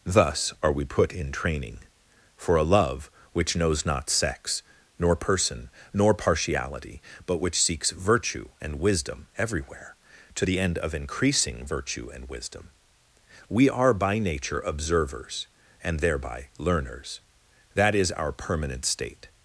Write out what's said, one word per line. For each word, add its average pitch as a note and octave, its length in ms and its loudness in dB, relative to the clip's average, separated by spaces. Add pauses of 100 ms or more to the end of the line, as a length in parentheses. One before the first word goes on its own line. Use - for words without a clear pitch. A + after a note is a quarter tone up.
Thus F2+ 500 4 (100)
are D2+ 80 4
we C#2+ 140 -2
put - 280 2
in D2 180 -6
training C#2 480 -4 (560)
for - 200 2
a D#2 80 4
love D#2+ 480 2 (220)
which E2+ 220 0
knows E2 300 2
not C#2 240 -2
sex, - 540 -2 (340)
nor F2 180 4
person, E2 540 -2 (240)
nor G2+ 200 6
partiality, C#2 880 -2 (240)
but F2 140 0
which F2 220 0
seeks - 300 0
virtue F#2+ 580 0 (120)
and D2 180 -6
wisdom E2+ 480 0 (100)
everywhere, G2+ 580 -6 (400)
to - 100 0
the F2+ 160 2
end F2+ 180 0
of D#2+ 160 -4
increasing C#2+ 720 -2
virtue A#1+ 440 -6
and B1+ 200 -16
wisdom. - 420 -12 (760)
We B2 200 6
are B2 240 4
by G2+ 260 2
nature D2+ 400 -2
observers, D#2 880 -2 (340)
and E2 200 -4
thereby C2+ 560 -2
learners. C#2 640 -4 (520)
That G2+ 220 4
is F#2 160 2
our D2+ 200 -4
permanent C#2 540 -4
state. - 440 -6 (140)